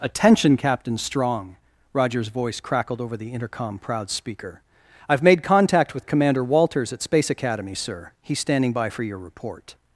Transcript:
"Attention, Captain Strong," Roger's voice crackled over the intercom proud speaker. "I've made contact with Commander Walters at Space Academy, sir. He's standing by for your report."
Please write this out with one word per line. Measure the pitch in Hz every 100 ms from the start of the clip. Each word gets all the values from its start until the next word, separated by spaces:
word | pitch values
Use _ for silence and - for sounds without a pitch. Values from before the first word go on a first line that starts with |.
"Attention, | 135 - 208 220 160 131
Captain | 139 127 - 113
Strong," | - 139 123 117 92 90 _ _ _
Roger's | 139 127 120 110
voice | 123 120 -
crackled | - 127 - 120
over | 120
the | 113 110
intercom | 123 117 - 117 101
proud | - 113 101
speaker. | - - 101 98 - _ _ _ _ -
"I've | 139
made | 175 180
contact | - 196 196 180 147
with | 131 -
Commander | 151 143 131
Walters | 123 151 165 143 113
at | 120
Space | - 160 143
Academy, | - 127 107 98
sir. | 95 - 90 87 _
He's | - 147
standing | - 139 127
by | 120 110
for | -
your | 110 95
report." | 90 - 113 87 - - _